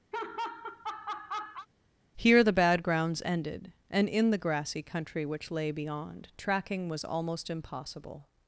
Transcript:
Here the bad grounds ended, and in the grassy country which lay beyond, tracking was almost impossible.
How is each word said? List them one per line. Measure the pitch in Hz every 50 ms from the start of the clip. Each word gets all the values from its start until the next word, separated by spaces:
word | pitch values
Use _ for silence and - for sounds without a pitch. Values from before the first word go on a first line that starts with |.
| _ _ - 453 453 - - 466 466 453 453 - - 453 - - - 415 403 427 - 403 427 - - - 403 415 427 415 - 349 - _ _ _ _ _ _ _ _ _ _
Here | - - 233 233 240 233
the | 214 180
bad | 185 175 175 175 175
grounds | 170 175 165 160 160 165 165 160 -
ended, | - 175 170 151 156 151 - - 185 - _ _ _
and | - 196 202 196
in | - 214 226 226
the | 214 180
grassy | - 165 151 147 151 - - 156 147
country | - - 170 156 - - 165 151
which | 147 151 151 - -
lay | 165 160 156 151
beyond, | 147 156 147 151 147 147 151 - - - - - _ -
tracking | - 208 196 196 190 - 202 185 180 170
was | 156 151 -
almost | - - 165 165 165 165 165 - -
impossible. | 165 160 156 - 147 131 131 - - 147 143 - - 143 143 _ _ _ _